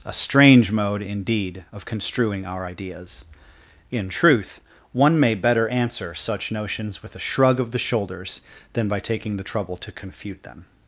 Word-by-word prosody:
A - - -10
strange 135 -6 +7
mode 105 -1 -1
indeed 100 -2 -4
of 100 - -13
construing 110 -2 -3
our 95 0 -7
ideas! 90 -2 -10 0.7
In 110 -7 -4
truth, 120 - +2 0.3
one 145 +5 +4
may 115 -6 +4
better 115 +2 +2
answer 120 -8 -3
such - - -4
notions 105 -1 -6
with - - -14
a - - -7
shrug 130 -1 +3
of 120 -2 -3
the 125 - -2
shoulders 115 -4 -3 0.4
than 115 -3 -1
by 100 -1 -2
taking 110 -2 -4
the 95 - -6
trouble 95 -2 -5
to 90 - -11
confute 95 0 -13
them. - - -18
105 Hz, 165 wpm, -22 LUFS, 95-120 Hz, 0.7 s, strange